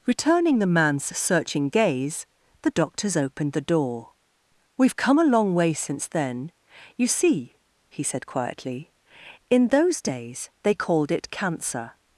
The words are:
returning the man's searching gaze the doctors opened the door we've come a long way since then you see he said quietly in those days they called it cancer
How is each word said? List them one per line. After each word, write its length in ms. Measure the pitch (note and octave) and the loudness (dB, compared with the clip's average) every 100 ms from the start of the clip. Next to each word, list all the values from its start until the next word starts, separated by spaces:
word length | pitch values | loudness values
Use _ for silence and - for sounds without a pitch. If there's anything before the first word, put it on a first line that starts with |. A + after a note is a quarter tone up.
| - | -2
returning 500 | B3 D4+ E4+ E4+ B3 | -2 2 4 4 2
the 80 | |
man's 400 | F#3+ E3+ D#3 C#3+ - | 4 4 4 0 -4
searching 540 | - - F3 - D3+ C#3+ | -6 0 0 0 -2 0
gaze 560 | A3 G#3+ B2+ C3+ - - _ _ _ | 2 2 0 -4 -6 -14 _ _ _
the 80 | D#4 | -2
doctors 460 | - D3+ - G#3 E3 | 0 -2 -2 -2 0
opened 360 | C3+ - D3 | -2 -2 -4
the 80 | D3+ | -4
door 520 | C#3 E3 C3 A#2 A2 _ _ _ _ _ _ - | 0 0 0 -6 -12 _ _ _ _ _ _ 2
we've 180 | C4 | 2
come 240 | - - C#4+ | 2 0 4
a 60 | |
long 300 | D#4+ A#3 G3+ | 4 4 2
way 180 | F3 E3+ | 2 2
since 340 | D3+ - C#3+ - | 0 -6 -8 -4
then 460 | F3 C3+ B2 D3 _ _ - - - | -4 -4 -6 -10 _ _ -20 -18 -4
you 120 | B3 | -2
see 480 | - F4 F#3+ A#2+ _ _ _ _ | 2 2 2 -4 _ _ _ _
he 160 | - | -8
said 200 | C#3+ C3 | -6 -6
quietly 680 | - C#3 B2 - C3 B2 D#3+ _ _ - - - _ | -6 -4 -4 -6 -10 -10 -12 _ _ -20 -20 -20 _
in 180 | B3 A#3+ | 4 4
those 320 | C4+ F4 D#4+ | 4 2 0
days 500 | - B2+ A#2 B2+ - _ | -4 -6 -12 -14 -16 _
they 100 | G#3 | 0
called 360 | G3+ - E3 D3 | 0 0 0 2
it 200 | E3 - | -2 -4
cancer 680 | - F#3+ E3 - B2+ A2+ _ _ | -6 -4 -4 -6 -8 -10 _ _